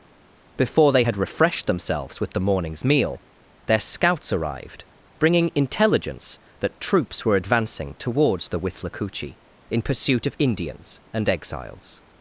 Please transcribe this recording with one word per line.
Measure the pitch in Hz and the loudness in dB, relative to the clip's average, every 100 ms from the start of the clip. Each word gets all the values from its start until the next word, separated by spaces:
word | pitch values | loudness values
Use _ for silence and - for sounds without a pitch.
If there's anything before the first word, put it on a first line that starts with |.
| _ _ _ _ _ - | _ _ _ _ _ -2
Before | 127 - 151 | 2 6 6
they | 131 | 6
had | 120 98 | 2 0
refreshed | 95 - 165 - - | -2 2 2 2 -2
themselves | 90 - 78 67 - | -2 0 -2 -4 -6
with | 98 | -4
the | 104 | 0
morning's | 95 95 82 80 | 2 0 0 -2
meal, | 127 147 87 65 _ _ _ _ - | 2 2 0 -4 _ _ _ _ 0
their | 110 | 0
scouts | - - 175 180 - | 2 0 0 0 -2
arrived, | 92 78 67 50 - - _ _ - | -2 -2 -6 -14 -18 -20 _ _ 0
bringing | 160 175 170 | 4 4 2
intelligence | - 135 - 214 127 - 64 - - _ _ | 0 0 2 2 2 -2 -8 -10 -12 _ _
that | 98 - | -6 -4
troops | - 190 123 - | 0 0 0 -2
were | 113 98 | 2 2
advancing | 92 120 110 - 71 - | 2 0 2 -4 -8 -6
towards | - 120 143 92 - | -4 2 2 2 -2
the | 87 | -4
Withlacoochee, | 92 - 90 - 101 - 71 - _ _ - | -4 -6 -10 -6 -6 -6 -10 -14 _ _ -4
in | 117 | -4
pursuit | - 131 - 123 135 | -2 -2 0 0 0
of | - | 0
Indians | 135 98 80 64 - - _ | 0 0 -4 -8 -10 -10 _
and | 110 101 | -2 0
Exiles. | 87 - 69 57 - - - _ _ | 0 -4 -8 -10 -12 -12 -14 _ _